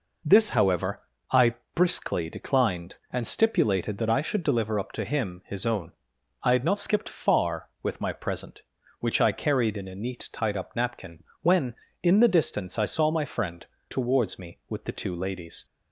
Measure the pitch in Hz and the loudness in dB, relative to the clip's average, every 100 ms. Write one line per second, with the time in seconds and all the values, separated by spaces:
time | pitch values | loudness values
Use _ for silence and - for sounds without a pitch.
0 | _ _ 147 208 220 120 98 90 98 101 | _ _ 4 6 6 2 2 2 -2 -6
1 | _ _ _ 131 120 - _ - 175 - | _ _ _ 4 4 2 _ 0 2 2
2 | - 90 82 98 - 131 113 87 85 - | -2 -2 -2 -6 0 2 2 0 -8 -16
3 | _ 127 120 - 226 180 120 95 95 104 | _ -4 -2 2 2 2 2 2 0 -2
4 | 113 123 - 202 160 120 107 104 - - | 0 0 0 -2 0 0 0 -2 -2 -6
5 | 101 143 101 90 - 101 117 107 82 _ | -2 -2 -2 -8 -8 -4 0 -2 -4 _
6 | _ _ _ _ 123 127 139 202 - 208 | _ _ _ _ 0 2 0 0 0 0
7 | - - - 151 87 82 - _ 104 - | -2 -4 2 2 2 -4 -10 _ -6 -2
8 | 98 - - 95 - - _ _ _ _ | -6 -2 -4 -4 -6 -16 _ _ _ _
9 | 120 - 117 - 147 135 113 101 95 95 | -4 2 0 2 0 2 0 -2 -8 -6
10 | 117 123 - - 110 98 - 120 123 - | -6 -6 -12 -4 -2 -2 -6 -4 -4 -4
11 | 87 85 _ _ 170 185 127 - _ _ | -14 -16 _ _ 2 2 0 -8 _ _
12 | 175 202 233 170 143 - 90 - 104 - | 2 4 6 4 2 -2 -4 -2 0 2
13 | 156 160 147 - 90 85 - _ _ - | 0 0 -4 -4 -4 -6 -20 _ _ -4
14 | 120 131 104 - 87 - _ 107 - - | 0 0 0 -4 -10 -14 _ -6 -6 -4
15 | 101 87 95 92 85 - - _ _ | -4 -2 -4 -4 -6 -8 -8 _ _